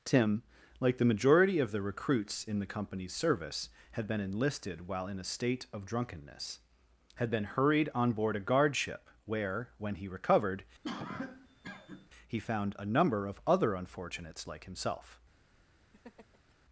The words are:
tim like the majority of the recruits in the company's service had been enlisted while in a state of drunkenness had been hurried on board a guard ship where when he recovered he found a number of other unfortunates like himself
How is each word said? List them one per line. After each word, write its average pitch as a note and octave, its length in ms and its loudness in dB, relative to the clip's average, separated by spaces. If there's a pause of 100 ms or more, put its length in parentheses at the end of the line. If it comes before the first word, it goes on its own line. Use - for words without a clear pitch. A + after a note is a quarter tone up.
tim A2 360 4 (380)
like B2+ 180 2
the B2 80 4
majority D3 540 6
of A#2+ 120 0
the G#2 100 -2
recruits G#2 640 -2
in G#2 160 -2
the G2 60 -2
company's F#2 480 -6
service G#2 560 -2 (220)
had A2 160 -6
been G#2+ 140 -2
enlisted F#2+ 680 -4
while F#2 200 -4
in G2 120 -8
a F#2 40 -10
state B2+ 480 -4
of G2+ 140 -10
drunkenness F#2 760 -8 (560)
had A#2+ 140 -2
been A2 140 0
hurried D3 500 4
on A#2+ 180 4
board G#2+ 240 0
a G#2 40 -4
guard C3 360 4
ship - 340 -6 (160)
where G#2+ 520 -4
when G#2 180 -4
he F#2 120 -8
recovered G2 560 2 (1600)
he A2+ 140 -4
found G#2 400 -2
a G2+ 60 -8
number A2 420 2
of G2+ 180 -8
other D#3 300 4
unfortunates F2 720 -10
like D#2 180 -10
himself - 560 -6 (1500)